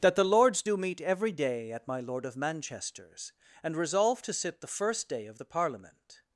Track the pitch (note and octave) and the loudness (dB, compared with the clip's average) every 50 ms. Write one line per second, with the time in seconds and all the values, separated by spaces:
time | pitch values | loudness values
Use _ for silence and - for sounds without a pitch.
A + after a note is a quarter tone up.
0 | - F#3 F3+ G3 F#3+ F#3+ G#3 A3 B3 B3+ G3 - - G#3+ G#3 F#3+ F#3+ F#3 F3+ F3 | 6 6 6 6 4 6 8 8 8 6 6 2 0 0 0 0 0 -4 -4 -4
1 | D#3 F3+ F#3+ F3+ A3 A3+ F3+ D3 D3 C3 B2 A#2 A2+ A2+ A2+ A2+ _ - C3 B2+ | 0 -2 0 0 0 -4 0 0 0 0 0 -2 -6 -8 -8 -8 _ -6 -6 -4
2 | B2 A#2+ B2+ C3 B2 C3 A#2 C3 C#3 D#3 D#3+ D#3+ C#3 - B2 G2 - - _ - | -4 -4 -6 -4 -4 -6 -4 -2 -2 -2 -2 -4 -8 -10 -10 -8 -10 -10 _ -12
3 | F#2 E2 F2+ - - - _ _ _ _ - - - D#3+ D#3+ D#3+ F3 C#3+ E3+ G3 | -20 -20 -16 -16 -16 -16 _ _ _ _ -20 -8 -8 -6 -2 -2 -2 0 2 4
4 | G#3 A3+ B3+ A#3+ - - G3 - - F3 - _ - - - - G3+ A3 A3+ - | 4 4 2 0 -4 -6 -6 -4 -4 -6 -6 _ -14 -12 -6 -2 -2 -2 -2 -4
5 | - - C#3+ A#2 G#2+ G#2+ G#2+ A2+ C3+ _ - E3 F3 D#3 B2 G2 F2+ D#2+ _ _ | -6 -6 -6 -6 -6 -10 -14 -16 -18 _ -2 0 0 0 -2 -6 -14 -20 _ _
6 | _ _ - - _ _ _ | _ _ -20 -20 _ _ _